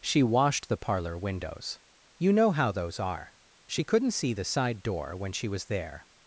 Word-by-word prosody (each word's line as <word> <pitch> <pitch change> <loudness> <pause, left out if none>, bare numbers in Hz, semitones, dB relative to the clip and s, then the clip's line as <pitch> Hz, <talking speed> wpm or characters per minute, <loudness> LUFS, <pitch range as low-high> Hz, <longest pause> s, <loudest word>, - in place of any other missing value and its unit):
She 150 - +4
washed 130 +3 +4
the - - 0
parlor 85 -2 -3
windows. 95 -1 -6 0.4
You 185 +4 +4
know 220 +1 +7
how 155 - +2
those 90 -3 -5
are. 90 -1 -5 0.3
She - - -1
couldn't 225 - +3
see 140 - 0
the 100 -4 -4
side 120 -2 0
door 90 - -4
when 95 0 -6
she 115 - -3
was 100 -2 -5
there. 85 -7 -6
105 Hz, 190 wpm, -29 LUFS, 95-150 Hz, 0.4 s, know